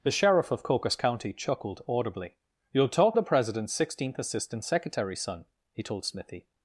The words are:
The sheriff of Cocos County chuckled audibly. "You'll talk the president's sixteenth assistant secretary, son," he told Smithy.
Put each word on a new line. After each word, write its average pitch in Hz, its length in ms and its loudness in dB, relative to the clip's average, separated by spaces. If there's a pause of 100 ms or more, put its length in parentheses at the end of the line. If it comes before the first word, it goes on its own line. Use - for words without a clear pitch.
The 139 80 2
sheriff 190 400 4
of 120 120 -2
Cocos - 320 0
County 120 360 0
chuckled - 560 -4
audibly. 113 480 -4 (380)
"You'll 135 160 4
talk 214 280 4
the 220 100 4
president's 113 480 0
sixteenth - 480 -4
assistant 110 460 -6
secretary, - 520 -2
son," 90 300 -8 (280)
he 110 100 -8
told 101 200 -6
Smithy. - 440 -12 (160)